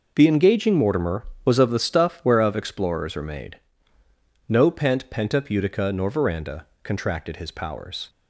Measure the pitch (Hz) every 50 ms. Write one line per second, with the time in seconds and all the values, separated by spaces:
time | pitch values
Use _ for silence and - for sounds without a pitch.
0 | _ _ _ - 147 160 156 151 180 190 233 214 - 226 202 156 117 101 92 90
1 | 85 87 90 110 - - - - - 135 117 123 131 117 117 117 - - - 165
2 | 170 175 - - - 127 120 113 110 107 104 107 101 - - - 98 87 85 80
3 | 80 80 - 76 73 78 76 71 57 50 - - _ _ _ _ _ _ _ _
4 | _ _ _ _ _ _ _ _ _ - 110 117 139 170 170 - 151 135 127 131
5 | - _ - - 107 104 - 139 135 - 107 101 92 95 - - 98 98 101 92
6 | 95 101 131 156 143 107 82 82 78 73 69 87 - _ _ _ _ - 104 95
7 | - 104 85 80 - 87 78 - 87 80 _ - 90 80 71 53 50 - - -
8 | - - _ _ _